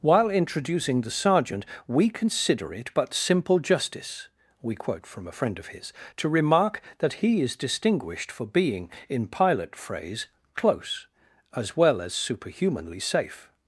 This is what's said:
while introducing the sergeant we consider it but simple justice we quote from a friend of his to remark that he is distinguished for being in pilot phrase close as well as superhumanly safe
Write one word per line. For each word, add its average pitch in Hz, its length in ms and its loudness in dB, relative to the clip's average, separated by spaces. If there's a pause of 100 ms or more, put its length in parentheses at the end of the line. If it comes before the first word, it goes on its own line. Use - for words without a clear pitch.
while 202 300 6
introducing 160 680 0
the 113 100 -6
sergeant 139 520 2 (240)
we 160 220 4
consider - 640 -2
it 113 220 -10
but 135 180 0
simple 180 460 2
justice - 720 -4 (300)
we 113 140 -4
quote 98 320 -6
from 92 220 -14
a 82 40 -10
friend 101 280 -2
of - 80 -14
his - 260 -14 (220)
to - 140 -2
remark 160 520 4 (180)
that - 200 0
he 220 220 2
is 123 160 0
distinguished 135 720 -2
for - 160 -8
being 107 420 0 (200)
in 117 180 -2
pilot 151 480 2
phrase 87 520 -8 (280)
close - 520 0 (460)
as 110 220 -6
well 151 260 4
as 90 120 -8
superhumanly 95 880 -4
safe - 480 -4 (180)